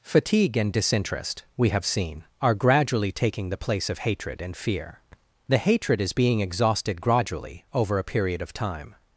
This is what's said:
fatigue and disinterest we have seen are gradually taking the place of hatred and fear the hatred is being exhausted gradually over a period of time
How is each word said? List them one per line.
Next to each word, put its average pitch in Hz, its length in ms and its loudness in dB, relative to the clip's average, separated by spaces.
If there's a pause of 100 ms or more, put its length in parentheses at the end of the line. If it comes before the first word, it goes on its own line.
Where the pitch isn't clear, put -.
fatigue 170 560 2
and 104 160 0
disinterest - 680 -2 (140)
we 120 120 4
have 95 160 0
seen 78 380 -4 (180)
are 120 140 2
gradually 123 560 4
taking 104 380 -2
the 95 80 -4
place - 320 -4
of 95 100 -6
hatred - 420 -4
and 87 160 -8
fear - 440 -4 (460)
the 131 100 4
hatred 151 440 2
is 95 120 -2
being 123 280 2
exhausted 98 640 0
gradually 95 720 0
over 104 240 2
a 95 60 0
period 90 380 0
of - 120 -8
time 95 420 -6 (200)